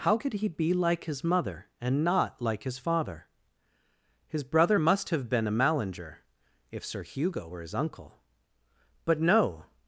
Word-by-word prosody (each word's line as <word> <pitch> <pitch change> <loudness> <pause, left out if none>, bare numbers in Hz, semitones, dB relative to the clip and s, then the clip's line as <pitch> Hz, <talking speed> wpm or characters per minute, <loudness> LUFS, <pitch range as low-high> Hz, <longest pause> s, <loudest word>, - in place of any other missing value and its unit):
How 210 - +4
could 270 0 -3
he 210 +1 0
be 165 -1 0
like 170 -1 +1
his 150 -2 -5
mother 165 - 0
and 135 +5 +1
not 180 -6 +1
like 110 -3 -2
his 130 -1 -5
father? 150 - -2 1.0
His 150 -3 -3
brother 165 +8 +5
must 190 +3 +3
have 140 -9 -2
been 115 -3 +2
a - - -1
Mallinger, 105 - 0 0.5
if - - -8
Sir - - -5
Hugo 155 - -3
were 85 0 -10
his 85 - -8
uncle. - - -4 0.9
But 165 -2 +3
no! 160 - +3
155 Hz, 165 wpm, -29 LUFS, 110-170 Hz, 1.0 s, brother